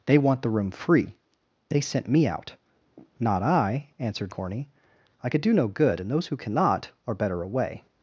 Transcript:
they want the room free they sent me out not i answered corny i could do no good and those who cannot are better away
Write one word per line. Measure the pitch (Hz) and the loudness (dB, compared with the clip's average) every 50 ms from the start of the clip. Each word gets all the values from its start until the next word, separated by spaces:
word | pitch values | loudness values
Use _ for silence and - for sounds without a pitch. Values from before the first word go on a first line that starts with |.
| _ | _
they | - 139 | 6 4
want | 147 139 135 135 127 | 6 6 4 2 2
the | - 117 | 0 0
room | 110 110 101 95 | 0 0 0 -2
free | - - - - 175 131 - - - _ _ _ _ _ _ _ _ _ _ _ | -6 -6 2 4 4 4 4 0 -8 _ _ _ _ _ _ _ _ _ _ _
they | - 147 | -2 -2
sent | 143 - - - - | -2 0 -4 -4 -2
me | - 127 160 151 | 2 2 2 2
out | 107 78 - - - - _ _ _ _ _ _ _ _ - - _ _ _ | 2 -2 -6 -10 -14 -20 _ _ _ _ _ _ _ _ -20 -20 _ _ _
not | 120 113 98 92 98 | 0 0 0 2 2
i | 139 180 165 110 98 113 143 143 _ _ - | 2 2 2 2 0 -2 -4 -6 _ _ -6
answered | 131 110 101 - 104 95 | -6 -6 -4 -6 -8 -8
corny | - - 95 90 98 123 143 _ _ _ _ _ _ _ _ _ _ _ | -8 -8 -8 -6 -6 -8 -10 _ _ _ _ _ _ _ _ _ _ _
i | - | -6
could | 123 - 147 | -2 -2 0
do | 147 220 | 0 2
no | 233 190 127 | 2 2 2
good | 104 101 - 151 127 87 85 | 0 0 2 2 2 2 0
and | 92 101 | -4 -2
those | 131 160 175 | -2 -4 -2
who | - 147 | -4 -8
cannot | 127 - 110 104 143 190 - 98 87 - - _ _ _ | -8 -6 -4 0 2 2 2 2 0 -4 -12 _ _ _
are | - 110 | -8 -4
better | 95 110 98 90 87 | -2 -2 -2 -2 -4
away | 85 95 110 131 110 76 71 92 _ _ _ _ | -6 -4 -4 -4 -4 -4 -6 -12 _ _ _ _